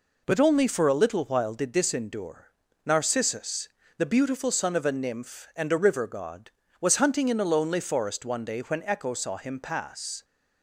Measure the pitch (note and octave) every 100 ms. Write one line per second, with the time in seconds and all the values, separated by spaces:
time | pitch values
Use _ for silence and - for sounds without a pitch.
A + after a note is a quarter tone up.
0 | _ _ - F#3+ D4+ C#4+ C4+ - D#3 C#3
1 | A#3 G3 C#3 C3 A2 A2 C3+ A#2 F3 C3+
2 | G#2+ A2 E2+ - - _ _ _ - D#3
3 | - C4 - G#2+ - - - _ _ -
4 | D#3 A#3 C4+ B3+ C4 - F#3 E3+ C#3+ C3+
5 | C3 A#2 A#2+ - - - D#3 D#3+ G3 C3+
6 | A2 G#2 E2+ F2 A2+ _ _ _ F3+ -
7 | C#4+ C4+ C4 A3 F#3+ D#3 D#3 F3 - C#3
8 | G#2 - A#2+ A#2+ A2 A2+ B2 D#3+ F#3+ G3+
9 | C3 A#2+ A#2 F#2+ B2+ C3 - D#3+ D#2+ -
10 | - - _ _ _ _